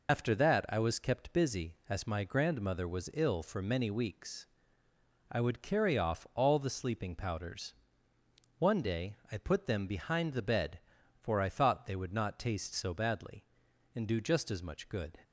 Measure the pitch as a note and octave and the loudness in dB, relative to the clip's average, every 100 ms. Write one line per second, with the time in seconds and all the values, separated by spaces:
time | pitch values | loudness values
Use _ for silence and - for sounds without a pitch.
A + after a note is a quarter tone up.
0 | - C#3+ - G#2+ D#3 A#2 - A2 A2+ - | 2 0 2 4 6 6 4 0 2 0
1 | - B2 - E3+ D#3+ G2+ E2 - - G2+ | 0 -2 0 2 2 0 -6 -10 -6 -4
2 | - G#2 G2 C3+ D#3+ D#3 G2 F2 F2+ F2+ | -2 -2 0 2 2 0 -2 -2 -2 -2
3 | - - D#3 F2 - G#2 G2 B2+ A2+ G#2 | -4 0 0 0 -2 -4 0 0 0 0
4 | A2+ - - - - _ _ _ _ _ | -2 -4 -14 -14 -16 _ _ _ _ _
5 | _ _ _ A#2+ A#2+ A#2+ - G#3 G#3+ B2 | _ _ _ 0 0 -2 -2 0 2 2
6 | E2 E2 - - C3+ D3 C#3 - C3 A2+ | 2 -2 -6 2 4 4 2 -4 -4 -4
7 | F#2+ E2+ G2 E2 F2 - - _ _ _ | -6 -4 -4 -4 -6 -10 -14 _ _ _
8 | _ _ _ _ _ _ F3 G#3+ G#2+ E2+ | _ _ _ _ _ _ 2 2 0 -2
9 | F#2 G2+ - G#2+ - G3 - G#2+ F#2+ G2 | -4 -10 -10 -10 0 0 2 -2 0 -4
10 | - E3 E3 C3 G#2 A2 D2+ - _ _ | -2 -2 0 -2 0 0 0 -6 _ _
11 | _ _ - G#2 F#2+ - C3+ F2+ - F#2+ | _ _ 0 2 2 4 4 4 -4 -6
12 | F#2 G#2+ G#2 - B2 G#2 - - F#2+ F2 | -4 -2 -2 -2 -4 -2 -4 -4 -4 0
13 | A2+ G#2+ - G#2+ _ _ _ _ _ B2 | 0 -2 -6 -16 _ _ _ _ _ -6
14 | A2 A2+ G#2+ D#3+ - F#2+ F2 D2+ - G2+ | 0 0 2 0 0 -4 -6 -10 -6 -6
15 | D#2 - - | -6 -10 -20